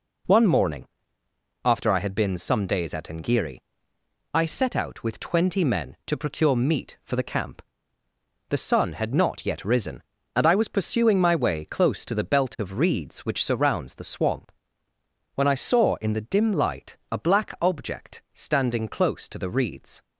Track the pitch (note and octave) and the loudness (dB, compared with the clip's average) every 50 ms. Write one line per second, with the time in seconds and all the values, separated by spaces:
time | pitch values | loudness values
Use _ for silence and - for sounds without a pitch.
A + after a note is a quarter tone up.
0 | _ _ _ _ _ - F#3+ A3+ A#3+ F#3+ D3 A#2 G2 E2+ D2+ C2+ B1+ _ _ _ | _ _ _ _ _ 4 4 6 6 6 6 4 4 2 0 -6 -10 _ _ _
1 | _ _ _ _ _ _ _ _ _ _ _ _ _ B2 A#2 - - A2+ G2 F#2 | _ _ _ _ _ _ _ _ _ _ _ _ _ 0 0 2 2 0 0 2
2 | F2+ G2+ F#2+ A2 G#2+ G2 F#2 F2 - - C3+ A2 G2 F2 G#2 F#2 E2+ D2+ - D#2 | 0 -2 0 0 0 0 0 -2 0 0 0 0 2 0 0 -2 -2 -4 -4 -8
3 | - - E2 E2 D#2+ A2+ A#2+ A2+ F2 D2 B1 A1 _ _ _ _ _ _ _ _ | -8 -8 -10 -6 -2 0 0 0 0 -2 -8 -12 _ _ _ _ _ _ _ _
4 | _ _ _ _ _ _ - D#3+ E3 D#3+ - - C4 B3 - C3 E2 D2 - - | _ _ _ _ _ _ -2 -2 -2 0 0 0 0 0 0 -2 -4 -4 -8 -6
5 | - A2+ - - - - - E3 F3 F#3 - G3 F3 C3+ G#2 E2+ C#2 C2 - _ | -6 -6 -4 -6 -6 -2 0 2 2 2 2 0 0 2 0 0 -4 -6 -12 _
6 | _ - D3+ C3 - C#3+ - - D#3+ D3 C3 A#2+ A#2+ D3 E3 A2+ - - - _ | _ -6 -6 -4 -4 -8 -2 0 2 2 2 2 2 0 0 -2 -4 -10 -20 _
7 | _ - B2+ A#2 B2+ - - C3+ D2+ C2 B1+ - - _ _ _ _ _ _ _ | _ -4 -4 -4 -4 -2 -4 -4 -4 -4 -10 -18 -20 _ _ _ _ _ _ _
8 | _ _ _ _ _ _ _ _ _ _ - C#3 - - A#3+ A3 C#3+ F#2 D#2 - | _ _ _ _ _ _ _ _ _ _ -2 -2 0 2 2 2 2 0 -2 -4
9 | A2+ A2 B2 D#3+ F#3+ A#2 - - - G2 E2 - - G2+ A#2+ B2 G2 - C2+ - | -4 0 2 2 2 2 0 -4 -4 -4 -4 -2 0 0 0 0 0 -4 -8 -10
10 | _ _ _ _ _ _ _ B2 C3 D#3+ F3+ G#3 A3+ - - G3 - - - A#3 | _ _ _ _ _ _ _ 2 4 4 4 4 0 0 0 -2 -2 0 0 2
11 | A#3 A3+ G3+ F#3+ F3+ E3+ E3+ D3+ B2 G#2 E2+ D#2 D#2 _ - - F#3 D3+ G2+ - | 4 4 4 4 4 2 2 2 2 0 0 -2 -4 _ 0 2 2 2 2 -2
12 | - - A2+ G#2 F#2+ - C#3 C#3 C3+ B2 - - G#2 F#2 F#2+ G#2 D#3 F#3+ C#3+ F#2 | -6 -4 -2 -2 0 2 0 0 0 0 -4 -6 -6 -4 0 0 0 2 2 -2
13 | D2+ C#2 - - - A2 G#2 - - - B2+ A2+ C#3+ C#3+ A#2 F2 C#2 C2 - - | -4 -6 -10 -6 -6 -4 -2 -2 0 0 2 2 2 2 2 0 -4 -8 -10 -6
14 | - - - - D#3+ C3+ D#2+ C2+ - _ _ _ _ _ _ _ _ _ _ _ | -6 -6 -2 0 0 0 0 -2 -8 _ _ _ _ _ _ _ _ _ _ _
15 | _ _ _ _ _ _ _ - C#3 C#3+ C#3 B2+ - - B3 A#3+ G#3+ A#2 F2+ - | _ _ _ _ _ _ _ 0 2 2 2 2 2 2 4 4 4 4 2 0
16 | - G#2+ G#2+ A2 G#2+ _ - G3+ A3+ A3 G3+ D#3+ B2 E2+ C2+ C2+ _ - - _ | -2 -2 -2 -2 -2 _ 0 2 2 2 2 2 0 0 -2 -6 _ -18 -20 _
17 | _ _ A2 G#2+ _ E3 F#3+ G#3 G#3 - - - E3 F#3 F3 C3+ - - D2+ - | _ _ -8 -2 _ 2 2 2 0 -4 -6 -2 0 0 0 -2 -6 -8 -8 -8
18 | _ - - - _ _ _ - - - D3+ C#3 C3 B2 A#2 A2+ A2+ G#2+ - - | _ -18 -18 -20 _ _ _ -8 -2 0 2 2 2 2 0 0 -2 -4 0 0
19 | F#3 D3 F2 - - - - E2+ F#2+ F#2 G2 C3 C3 F#2 C#2 C2+ - - - - | 0 0 0 -4 -8 -10 -6 -6 -4 -2 0 0 -2 -2 -4 -10 -12 -10 -12 -12
20 | _ _ _ | _ _ _